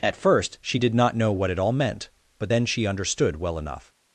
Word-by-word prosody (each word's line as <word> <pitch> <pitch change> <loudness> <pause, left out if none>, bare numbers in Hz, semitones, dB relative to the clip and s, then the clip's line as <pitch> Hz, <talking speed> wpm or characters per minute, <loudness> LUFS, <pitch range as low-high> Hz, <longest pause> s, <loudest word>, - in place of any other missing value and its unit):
At - - 0
first - - +2
she 130 - -2
did 120 -2 +1
not 120 -1 +3
know 110 -2 +2
what 95 -1 -1
it 90 - -4
all 110 +5 +1
meant, 135 0 -2 0.3
but - - -6
then 120 +1 +2
she 115 -1 0
understood 95 -5 -1
well 85 -1 -5
enough. 75 -2 -11
105 Hz, 230 wpm, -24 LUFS, 90-120 Hz, 0.3 s, not